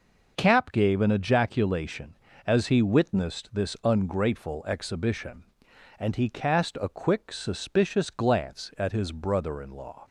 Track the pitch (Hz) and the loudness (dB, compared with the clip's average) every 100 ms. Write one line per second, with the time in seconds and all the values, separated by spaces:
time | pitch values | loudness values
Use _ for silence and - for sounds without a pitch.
0 | _ _ _ - 185 240 - 117 101 98 | _ _ _ 0 4 4 2 2 4 4
1 | 107 104 92 123 113 - 101 90 80 - | 2 2 2 2 2 0 0 0 -4 -12
2 | 71 - _ - - 120 - 127 104 123 | -16 -18 _ -10 0 0 4 4 6 4
3 | 165 98 85 - - 101 98 - 117 110 | 2 0 -2 -6 -8 -4 -4 -2 2 2
4 | 92 95 107 113 - 76 95 98 - 92 | 0 0 -2 -2 -8 -8 -6 -6 -6 -4
5 | 113 107 - - - _ _ - - - | -2 -4 -10 -16 -20 _ _ -20 -20 -6
6 | 107 110 120 - 147 160 170 - 98 - | -4 -2 -2 -2 0 0 0 -6 -8 -2
7 | - 208 - - - 92 - 196 196 202 | 0 0 -2 -10 -8 -8 -2 0 2 0
8 | - - 117 110 67 - - - 98 107 | -2 0 2 2 0 -12 -16 -4 -2 -2
9 | 92 80 95 98 80 71 69 67 64 - | -4 -4 -2 0 -2 -8 -10 -14 -14 -16
10 | - | -20